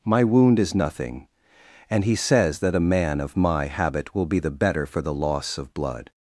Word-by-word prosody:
My 110 +2 +3
wound 120 +1 +6
is 100 -7 +1
nothing, 65 +1 -4 0.6
and 110 -2 0
he 115 +2 +1
says - - +2
that 95 -2 -1
a 95 - +2
man 85 -4 +1
of 70 0 -9
my 85 -6 +1
habit 70 - -4
will 95 -2 0
be 90 +3 0
the 80 - -3
better 70 -1 -1
for - - -5
the 75 - -4
loss 70 -1 -3
of 70 - -12
blood. 70 -5 -7
85 Hz, 210 wpm, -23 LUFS, 70-100 Hz, 0.6 s, wound